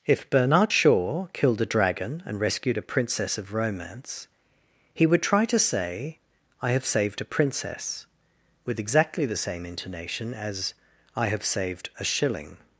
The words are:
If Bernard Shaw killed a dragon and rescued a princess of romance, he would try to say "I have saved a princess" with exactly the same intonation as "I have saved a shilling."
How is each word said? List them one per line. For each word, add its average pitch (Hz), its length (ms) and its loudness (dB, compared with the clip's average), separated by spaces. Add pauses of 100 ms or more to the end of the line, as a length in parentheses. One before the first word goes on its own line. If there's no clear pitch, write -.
If 139 240 2
Bernard 143 420 6
Shaw 127 640 4
killed 117 280 2
a 113 40 4
dragon 104 600 0
and 104 140 -4
rescued 107 380 0
a 101 140 -8
princess 113 460 -2
of 101 160 -8
romance, 107 760 -6 (680)
he 165 100 4
would 165 200 4
try 202 220 2
to 226 120 0
say 104 640 -2 (420)
"I 123 80 0
have 127 160 2
saved 104 340 0
a - 120 -8
princess" - 760 -2 (580)
with 117 140 -4
exactly 139 480 2
the 107 100 -2
same 87 300 -6
intonation 90 680 -8
as 104 400 -6 (400)
"I 113 140 0
have 104 140 -2
saved 92 540 -4
a - 60 -8
shilling." 87 540 -2 (220)